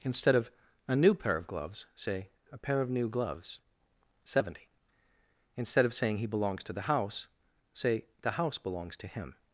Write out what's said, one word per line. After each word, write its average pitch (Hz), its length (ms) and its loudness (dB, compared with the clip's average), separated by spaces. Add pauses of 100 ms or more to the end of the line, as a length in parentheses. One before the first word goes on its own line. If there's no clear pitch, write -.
Instead 131 320 4
of 117 140 4 (380)
"A 131 80 2
new 165 180 8
pair 95 240 0
of 90 80 -6
gloves," 87 480 -8
say 95 360 -6 (220)
"A 117 60 -16
pair 139 240 0
of 127 80 -2
new 123 180 0
gloves." 110 520 -4 (640)
Seventy. - 440 -2 (880)
Instead 123 300 2
of 117 80 0
saying 107 240 0
"He 107 80 -2
belongs 104 380 -2
to - 120 -10
the 98 140 -6
house," 113 400 -2 (460)
say 117 320 0 (160)
"The 110 100 -2
house 160 260 -2
belongs 87 380 -6
to - 120 -12
him." 76 280 -10 (180)